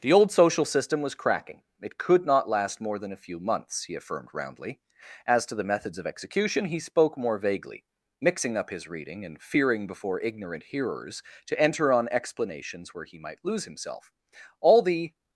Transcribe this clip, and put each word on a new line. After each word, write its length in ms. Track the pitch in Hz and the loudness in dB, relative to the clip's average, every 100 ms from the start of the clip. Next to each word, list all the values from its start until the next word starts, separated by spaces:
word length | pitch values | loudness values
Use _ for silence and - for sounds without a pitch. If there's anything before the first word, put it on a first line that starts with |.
The 120 | 123 | 6
old 180 | 190 208 | 6 8
social 340 | - 170 165 | 6 6 6
system 380 | 147 143 131 151 | 2 0 0 -2
was 100 | 139 | -2
cracking; 480 | - - 87 - 85 _ _ | -2 0 0 -4 -20 _ _
it 160 | 107 - | -12 -8
could 260 | - 180 | 4 4
not 240 | 180 135 - | 6 2 4
last 320 | 104 101 - | 0 0 -4
more 160 | 107 104 | -6 -6
than 140 | 101 | -8
a 160 | 95 - | -12 -10
few 120 | 85 | -6
months, 440 | 95 98 - - | -2 -2 -2 -10
he 100 | - | -8
affirmed 360 | 78 - 76 62 | -10 -8 -10 -8
roundly. 480 | 73 69 65 85 135 _ _ - - - | -8 -8 -10 -12 -12 _ _ -20 -10 2
As 180 | 120 | 2
to 100 | - | 2
the 80 | 110 | -4
methods 360 | 98 104 107 90 | -2 -2 -2 -6
of 80 | 80 | -8
execution, 580 | - 95 196 208 - | -8 -4 -2 0 0
he 140 | 185 165 | -2 -6
spoke 400 | - - 156 143 | 0 4 4 2
more 180 | 120 107 | -4 0
vaguely, 480 | 104 98 - 52 _ _ _ _ | 0 -2 -6 -18 _ _ _ _
mixing 380 | 156 180 123 107 | 0 0 -2 -2
up 140 | - | -6
his 160 | 92 78 | -10 -10
reading, 380 | 82 69 92 | -12 -10 -12
and 160 | 92 76 | -12 -16
fearing 440 | - 135 135 113 | -2 0 2 0
before 340 | 98 90 101 90 | -4 -8 -6 -4
ignorant 440 | 113 110 92 80 | -4 -6 -10 -10
hearers 580 | - 139 120 76 - - - - | -8 -6 -6 -6 -10 -14 -16 -20
to 140 | - - | -8 0
enter 340 | 151 - 143 | 0 2 2
on 160 | 123 117 | 2 2
explanations 840 | 120 - - 110 73 - 87 87 | -4 -4 -6 -6 -6 -12 -14 -14
where 100 | 87 | -14
he 140 | 80 82 | -14 -14
might 260 | 78 78 | -14 -8
lose 180 | 180 214 | -4 -4
himself. 480 | - 76 - - _ _ _ - - _ | -6 -12 -12 -12 _ _ _ -20 -20 _
All 220 | 160 226 | 6 8
the 320 | 180 165 165 _ _ | 6 0 -4 _ _